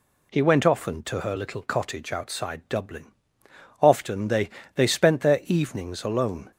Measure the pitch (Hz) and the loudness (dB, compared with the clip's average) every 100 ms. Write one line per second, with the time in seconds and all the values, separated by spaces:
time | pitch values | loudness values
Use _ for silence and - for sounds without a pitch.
0 | _ _ _ 147 147 151 170 147 - 80 | _ _ _ 0 4 4 4 2 -4 -8
1 | - 101 107 98 98 104 - 123 - 127 | -6 -6 -4 -6 -8 -10 -4 -4 -4 -10
2 | 120 87 87 - 87 82 _ 110 98 85 | -8 -10 -8 -10 -8 -10 _ -6 -6 -16
3 | - _ _ _ _ - - _ 151 135 | -18 _ _ _ _ -20 -20 _ 4 4
4 | - 98 104 113 104 - - - 127 - | -2 -6 -2 -2 -2 -8 -10 0 0 4
5 | 165 156 147 143 - 175 147 98 87 90 | 4 4 2 2 2 -2 -2 -6 -10 -8
6 | 113 117 123 85 - | -4 -2 -2 -4 -12